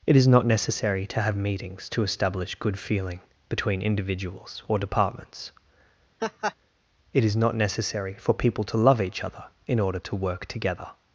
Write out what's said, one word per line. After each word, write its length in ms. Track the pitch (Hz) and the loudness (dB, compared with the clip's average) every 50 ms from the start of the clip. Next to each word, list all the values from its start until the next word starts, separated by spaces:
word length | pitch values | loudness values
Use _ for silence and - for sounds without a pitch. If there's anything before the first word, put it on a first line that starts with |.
| - | 4
It 80 | - 151 | 6 6
is 120 | 135 127 | 6 8
not 180 | 131 123 123 - | 8 8 6 6
necessary 600 | 120 113 107 - - - - - 107 98 95 98 | 4 2 2 0 -4 -4 -2 -2 0 0 -2 -4
to 140 | - - 120 | -4 -4 -2
have 140 | 104 107 101 | -2 0 -2
meetings 520 | 101 98 104 101 92 95 92 92 - - - | 0 -2 -2 -2 -4 -6 -10 -12 -14 -14 -6
to 120 | - 117 | -2 -2
establish 540 | 107 98 - - 104 95 90 95 90 - - | 0 -2 0 0 0 0 0 -2 -6 -6 -8
good 240 | _ - 107 98 95 | _ -2 -2 -2 -2
feeling 400 | - - 110 98 95 92 90 90 - _ _ _ _ _ | -2 -2 -2 -2 -2 -4 -8 -10 -14 _ _ _ _ _
between 320 | - 107 - 110 98 95 | -4 -2 0 -2 -2 0
individuals 800 | 101 107 107 101 95 95 95 92 95 87 - - - - - - - | 0 0 0 0 0 -2 -4 -4 -4 -8 -8 -10 -14 -14 -16 -16 -2
or 120 | - 107 101 | -2 0 0
departments. 720 | 101 98 - 113 101 90 - - - _ - - - - _ _ _ _ _ _ _ _ _ _ _ _ _ _ 220 220 _ _ - 208 - _ _ _ _ _ _ _ _ _ _ _ | 0 0 2 2 2 0 0 -10 -16 _ -16 -16 -16 -18 _ _ _ _ _ _ _ _ _ _ _ _ _ _ -6 -6 _ _ -6 -6 -6 _ _ _ _ _ _ _ _ _ _ _
It 100 | - 143 | 0 2
is 140 | 113 107 101 | 2 4 2
not 180 | 110 113 117 - | 4 2 2 2
necessary 600 | 110 107 101 - - 107 - - 107 98 98 98 - | 2 0 0 0 -4 -4 -4 -4 -6 -6 -6 -10 -4
for 160 | - - 110 | 0 0 0
people 300 | - - 123 101 - 104 | 2 2 0 0 0 -4
to 120 | - - | -2 0
love 240 | 110 110 127 135 113 | 4 6 6 6 4
each 220 | 98 92 - - | 0 -4 -4 -6
other 220 | - 92 - - - - _ _ _ | -8 -8 -8 -12 -20 -20 _ _ _
in 120 | - 131 113 | -2 0 0
order 220 | 101 95 90 90 | 0 0 -2 -4
to 140 | - - - | -6 -6 -4
work 320 | 95 95 92 90 92 - | -2 -2 -2 -2 -4 -8
together. 400 | - - 110 - 95 90 - - - - _ _ _ | -10 -8 -4 -4 -4 -4 -4 -10 -16 -18 _ _ _